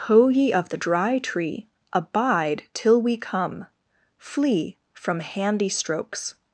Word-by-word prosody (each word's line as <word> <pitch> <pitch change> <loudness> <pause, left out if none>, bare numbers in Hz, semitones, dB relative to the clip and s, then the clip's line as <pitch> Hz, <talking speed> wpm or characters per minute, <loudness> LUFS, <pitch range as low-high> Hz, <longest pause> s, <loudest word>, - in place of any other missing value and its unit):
ho 230 +3 +8
ye 265 -1 +4
of 180 -1 0
the - - -5
Dry 185 +9 +1
Tree, 190 -2 -4 0.3
abide 180 -3 +1
till 235 +1 +4
we 235 -1 0
come! - - -4 0.5
flee 235 - -1 0.2
from 170 - -3
handy 200 +5 -1
strokes." 195 - -3
210 Hz, 130 wpm, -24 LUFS, 175-240 Hz, 0.5 s, ho